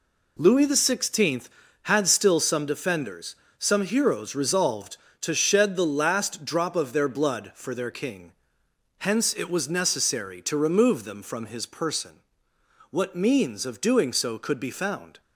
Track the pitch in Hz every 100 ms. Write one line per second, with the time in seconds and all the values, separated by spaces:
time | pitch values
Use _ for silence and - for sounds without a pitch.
0 | _ _ _ - 160 262 285 277 - 247
1 | - - 185 127 - _ _ _ - 208
2 | 180 - 202 165 - 156 143 143 185 170
3 | 117 87 - - _ _ - 208 185 247
4 | 269 113 107 135 135 190 156 107 - -
5 | _ _ - 156 - 202 208 185 170 143
6 | 156 196 202 - 139 160 175 180 135 147
7 | 143 127 143 117 101 - - 120 120 -
8 | 139 95 87 _ _ _ _ _ _ _
9 | 185 220 220 190 170 175 139 175 180 139
10 | - 123 98 90 - 147 156 185 247 156
11 | 107 101 95 120 113 117 - - 160 -
12 | 92 76 _ _ _ _ _ _ _ 147
13 | 185 175 208 277 156 104 127 113 214 254
14 | 139 - 123 110 - 139 127 - 196 185
15 | 82 - _